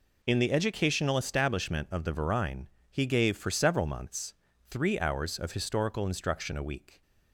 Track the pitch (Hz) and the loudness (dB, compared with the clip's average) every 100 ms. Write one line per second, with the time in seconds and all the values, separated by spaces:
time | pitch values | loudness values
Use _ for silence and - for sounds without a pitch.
0 | _ _ - 120 123 147 214 - 156 - | _ _ 0 4 4 4 2 2 0 2
1 | 143 135 - 135 135 98 - 78 73 90 | 2 0 0 0 2 0 0 -2 -2 -4
2 | 82 76 78 117 85 65 65 _ _ - | -2 0 0 0 0 -4 -10 _ _ -2
3 | 131 127 113 98 - - 151 170 80 62 | 2 4 4 2 -2 2 2 2 -2 -4
4 | 64 - - _ _ _ _ 117 175 208 | -8 -10 -10 _ _ _ _ -2 0 0
5 | 82 69 78 - - 98 - 110 107 110 | 0 -2 -4 -4 -6 -4 -2 0 0 0
6 | 98 90 92 78 - 76 71 69 - - | -2 -2 -2 -4 -4 -6 -4 -8 -12 -20
7 | _ _ _ | _ _ _